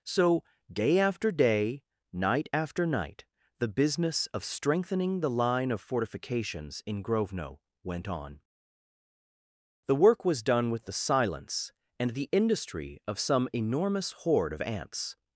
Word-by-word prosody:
So 175 -3 +3 0.3
day 175 +5 +3
after 195 +2 +2
day, 120 - +2 0.3
night 95 +12 0
after 155 +3 0
night 125 - -4 0.3
the 120 - 0
business 150 - +1
of - - -6
strengthening 185 +4 +1
the 155 -4 0
line 125 +1 +1
of 110 -5 -2
fortifications 115 - -5
in 105 -2 -5
Grovno 95 -8 -3 0.2
went 90 +2 -7
on. 75 -6 -8 1.5
The 135 - +3
work 225 +9 +7
was 165 - +1
done 120 0 +2
with 115 -1 -4
the - - -10
silence - - +1 0.3
and 125 0 0
the 140 +3 -5
industry 85 - 0
of 105 0 -5
some 130 -1 +4
enormous 160 - 0
horde 160 - +1
of 75 - -5
ants. - - -4
125 Hz, 135 wpm, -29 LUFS, 105-165 Hz, 1.5 s, work